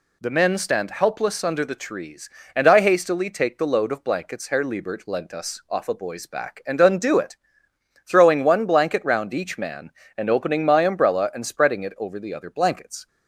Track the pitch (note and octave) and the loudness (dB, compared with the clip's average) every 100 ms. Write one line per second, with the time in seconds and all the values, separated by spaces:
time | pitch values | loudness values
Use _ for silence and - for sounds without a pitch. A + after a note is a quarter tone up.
0 | _ _ A#2+ C#3+ F3+ F#3+ - A#2+ G2+ - | _ _ -4 0 0 0 -2 -2 -2 0
1 | G#3 A3 G#3+ G3+ F3 D#3 C#3 C3 - G#2 | 0 0 -4 -2 -4 -4 -6 -8 -10 -10
2 | D#2 D2+ - - - B2+ C#3+ G3+ G3+ F3+ | -12 -16 -20 -20 -6 4 6 8 6 0
3 | F3+ F3 G3 - B2 - D#3 A#2+ A2 C#3 | 0 -4 -4 -2 -4 -2 0 0 0 -4
4 | - F#2+ - B2 - C3+ C#3+ G#2 F2+ G#2+ | -4 -4 -4 -14 -4 -4 -2 -6 -8 -10
5 | - F#2 D#2+ E2+ - - _ F#2+ - A2 | -6 -8 -6 -12 -12 -14 _ -6 -4 -6
6 | F#2 E2+ - C2+ - - - C#3 F3+ F#3+ | -8 -12 -12 -12 -12 -14 -8 4 4 4
7 | A#3+ D#4 - - _ _ _ _ _ _ | 0 0 -2 -14 _ _ _ _ _ _
8 | - F#3 F3 D3 C#3 F#3 G#3+ D#3+ D#3 G3+ | 0 6 6 6 2 2 4 2 2 -2
9 | C#3+ A2+ G#2+ C3 F#3 - F2+ C#2+ E2 _ | 0 -2 -2 -8 -8 -8 -8 -10 -16 _
10 | - - G#2+ B2 D#3 D3+ D#3 D3+ F3 F#3 | -16 -6 0 0 0 -2 2 4 2 2
11 | A#2+ F#2 G2+ A#2+ A#2 - D3 G#2 G2 - | 2 2 -2 -4 -12 0 0 0 -8 -8
12 | G2+ G2+ G#2+ D#2+ F2 - F3 - - - | -10 -8 -10 -12 -12 -2 -2 -2 -12 -18
13 | - _ | -18 _